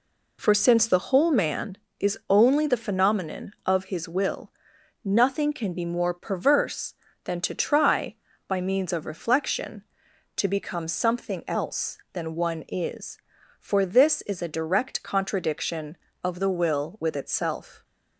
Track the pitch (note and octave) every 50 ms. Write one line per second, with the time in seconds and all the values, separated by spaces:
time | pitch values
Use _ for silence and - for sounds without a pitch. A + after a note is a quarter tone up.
0 | _ _ _ _ _ _ _ _ - - G#3 G3+ - C4+ A#3 A3+ A3+ - F#3 F3+
1 | - - - C#4 D#4+ E4+ D#4 G#3 E3+ D#3 A#2+ F#2 A#2+ D#3+ G3 _ _ _ _ _
2 | - G3+ G3+ - _ _ G3 G3+ A3+ B3+ C#4 D4+ D4+ C#4+ B3+ A3 - - G3 F#3
3 | F#3+ G3+ A3+ G3+ E3+ D3+ - - E3 F#3+ - _ _ - F#3+ F#3+ F#3+ - G3 E3+
4 | - - E3+ F#3+ G3 E3+ - - - - _ _ _ _ _ _ _ _ _ _
5 | _ G3 G3 A3+ B3 C4 - - D4 D4 D4 - A#3 F#3 E3+ F3+ F3 E3+ E3+ F3
6 | F3 F3 F3 _ - - G3 F3 G3 C4+ D4 A#3 C#3+ - - - - - _ _
7 | _ _ _ _ _ - F3+ F3 - - - - - - D4 D4+ D4+ C#4+ D#3 -
8 | - - - _ _ _ _ _ _ _ F#3 F#3 F3+ F#3+ F#3+ G3 F#3+ F3 F3+ D#3+
9 | D3+ D3 D#3+ - - A3+ A#3+ C#4+ C#4+ - - - - - - G#3 _ _ _ _
10 | _ _ _ _ _ _ _ - - F#3 F#3+ G3 - - - F3 E3 D#3+ - -
11 | - A3+ A#3 A#3+ - - G3 F3 - - - A3 E3 - - - - - - -
12 | _ _ _ E3+ E3 E3 E3 E3 E3+ E3 E3 E3 - - - F#3 F3 D3+ - -
13 | - - - _ _ _ _ _ _ _ _ _ _ - - G3 G3 F3+ F#3+ B3
14 | C#4 D#4 - - - - E3+ - F3 D#3+ D#3 D#3+ D#3+ D#3+ F3+ G#3+ C4 - - -
15 | - - - G3 F#3+ - - F#3 E3+ D#3+ D3+ - - - E3+ D#3+ D3+ D3 D#3+ _
16 | _ _ _ _ - F3+ E3+ F3 G3 G3 F#3 E3+ F3 E3 D3+ C#3+ C#3+ D#3+ G3 -
17 | E3 D#3+ D3+ C#3+ - - - - F3+ E3 D3 - - - - - _ _ _ _
18 | _ _ _